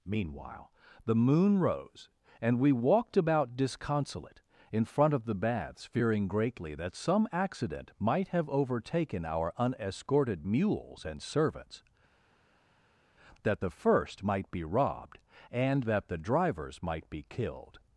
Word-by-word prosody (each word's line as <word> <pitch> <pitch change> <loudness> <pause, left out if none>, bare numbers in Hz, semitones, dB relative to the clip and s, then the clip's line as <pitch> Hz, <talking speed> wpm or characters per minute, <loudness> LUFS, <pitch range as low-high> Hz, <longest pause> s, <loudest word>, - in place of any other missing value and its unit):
Meanwhile, 80 -10 -6 0.3
the 115 - +2
moon 160 - +6
rose, 115 - -2 0.3
and 120 +1 +2
we 145 +2 +6
walked 200 - +3
about 155 -9 +3
disconsolate, 135 +2 -3 0.3
in 110 +2 +1
front 150 +5 +4
of 135 -6 0
the 110 -2 -2
baths 105 - -3
fearing 110 -4 +1
greatly 105 -6 -2
that 85 +4 -7
some 210 +6 +2
accident 185 +3 -4
might 170 - +1
have 170 -4 0
overtaken 135 - -1
our 80 +1 -2
unescorted 120 - 0
mules 175 - 0
and 75 -2 -9
servants; - - -2 1.6
that - - 0
the - - -2
first - - +2
might 100 -1 -1
be 90 -3 -6
robbed 80 - -1 0.3
and 135 +2 +1
that 105 -3 0
the 90 - -5
drivers 80 - -1
might 80 -2 -5
be 75 - -10
killed. - - -8
115 Hz, 135 wpm, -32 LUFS, 95-145 Hz, 1.6 s, moon